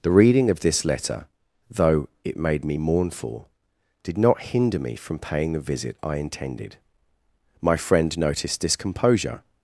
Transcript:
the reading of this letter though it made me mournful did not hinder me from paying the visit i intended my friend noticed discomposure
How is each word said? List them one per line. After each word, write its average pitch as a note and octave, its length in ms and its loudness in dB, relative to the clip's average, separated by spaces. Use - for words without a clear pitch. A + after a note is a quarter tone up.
the E2+ 80 2
reading A#2+ 380 8
of F2+ 120 0
this E2 220 0
letter B1+ 440 -4
though D#2+ 400 2
it - 120 -6
made D2+ 300 -2
me D2+ 140 -2
mournful D#2+ 720 -4
did E2+ 140 -8
not A2+ 240 4
hinder A#2+ 400 0
me A#1+ 160 -6
from - 220 -8
paying D#2 340 -2
the D#2+ 80 -4
visit B1+ 420 -6
i D2+ 140 -4
intended C2 640 -8
my E2 160 2
friend E2 420 0
noticed D#2+ 440 -2
discomposure G#2 800 0